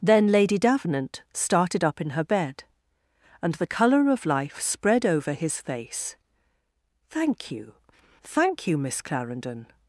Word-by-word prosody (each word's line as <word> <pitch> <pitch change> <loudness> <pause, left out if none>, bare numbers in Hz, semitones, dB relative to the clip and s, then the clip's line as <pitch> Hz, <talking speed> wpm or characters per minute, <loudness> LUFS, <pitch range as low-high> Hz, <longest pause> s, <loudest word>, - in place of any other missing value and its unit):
Then 215 +2 +7
Lady 205 0 +5
Davenant 175 - 0
started 180 0 +1
up 155 0 0
in 155 -3 -5
her 160 +3 -1
bed, 160 -6 -2 0.8
and 170 -1 -1
the 175 +2 -3
colour 275 +5 +4
of 255 -7 0
life 140 -1 -1
spread 230 +4 +2
over 150 -6 +1
his 160 +1 -3
face 125 -4 -6 0.9
"Thank 315 -6 -2
you, - - -12 0.5
thank 340 +2 0
you, 165 -5 +1
Miss 135 -3 -3
Clarendon! 125 -1 -7
170 Hz, 140 wpm, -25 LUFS, 140-220 Hz, 0.9 s, Then